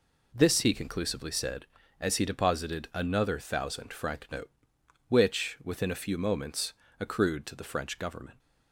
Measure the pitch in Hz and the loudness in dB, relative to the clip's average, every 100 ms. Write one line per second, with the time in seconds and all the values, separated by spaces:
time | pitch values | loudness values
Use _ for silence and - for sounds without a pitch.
0 | _ _ _ 117 160 - 113 - 82 - | _ _ _ 6 6 6 2 2 -4 -4
1 | 85 71 76 - 64 64 - _ _ _ | -4 -4 -6 -4 -4 -6 -12 _ _ _
2 | 95 - 98 90 92 82 82 80 - 92 | -2 2 0 4 4 4 -2 -6 -6 -4
3 | 87 101 101 76 - 76 69 - - - | 0 2 2 -2 -2 -4 -2 -8 -10 -6
4 | 80 76 - - - _ _ _ _ _ | -6 -6 -8 -10 -10 _ _ _ _ _
5 | _ 127 98 - - - - 90 92 87 | _ 6 6 4 -6 -8 -8 -4 -2 -2
6 | - 87 101 87 71 - - - _ _ | -4 -2 0 -2 -4 -6 -6 -8 _ _
7 | - - 92 76 - - - 76 71 - | -6 2 2 2 -8 -14 -6 -6 -6 -6
8 | 87 - 67 - _ _ _ | -8 -8 -16 -20 _ _ _